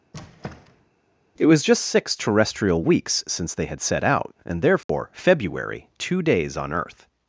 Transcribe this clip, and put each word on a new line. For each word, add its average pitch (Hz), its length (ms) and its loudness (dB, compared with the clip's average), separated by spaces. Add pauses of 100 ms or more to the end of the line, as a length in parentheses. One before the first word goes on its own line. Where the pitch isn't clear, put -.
(1400)
It - 60 2
was 151 180 6
just 233 220 2
six - 320 -2
terrestrial 104 640 2
weeks - 460 0
since - 280 -6
they 85 100 -4
had 73 160 -10
set 76 240 -2
out, - 280 0 (120)
and 85 160 -4
therefore 151 520 0
February 67 760 -2 (100)
two 180 240 -4
days 82 340 0
on 71 140 -6
earth. - 360 -6 (220)